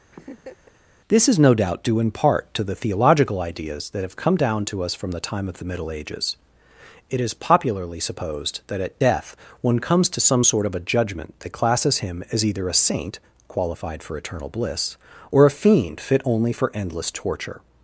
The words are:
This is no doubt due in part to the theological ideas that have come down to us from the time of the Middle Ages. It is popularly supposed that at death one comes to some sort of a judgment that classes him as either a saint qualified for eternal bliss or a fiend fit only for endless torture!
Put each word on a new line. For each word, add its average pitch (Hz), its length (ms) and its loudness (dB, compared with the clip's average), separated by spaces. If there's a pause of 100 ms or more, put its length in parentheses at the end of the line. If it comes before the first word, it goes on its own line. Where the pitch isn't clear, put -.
(1080)
This 220 180 4
is 226 100 4
no 139 160 8
doubt 95 300 0
due 113 160 2
in 113 120 0
part - 420 0
to 107 100 -4
the 95 120 -4
theological 110 680 2
ideas 80 480 -8
that 98 140 -6
have 92 120 -10
come 180 220 0
down 110 280 0
to 98 160 -6
us 87 120 -4
from 92 180 -6
the 85 80 -4
time 98 300 -6
of 87 80 -12
the 90 80 -10
Middle 87 260 -6
Ages. - 460 -8 (720)
It 127 100 -2
is 117 140 -2
popularly 95 640 0
supposed - 680 -6
that 101 120 -6
at - 220 -4
death 113 360 2 (260)
one 120 180 4
comes 175 300 2
to - 120 -4
some 123 240 6
sort 107 220 2
of 92 100 -2
a 90 40 -2
judgment 95 600 -2
that - 140 -12
classes 123 460 2
him 90 220 -6 (120)
as 107 100 0
either 98 240 0
a 85 60 -4
saint - 460 -2 (280)
qualified 85 560 -4
for 78 140 -8
eternal 71 320 -8
bliss 98 480 -6 (340)
or 139 140 8
a 135 60 4
fiend 131 500 2
fit 135 240 0
only 117 260 0
for - 220 0
endless 85 380 -4
torture! - 500 -8 (220)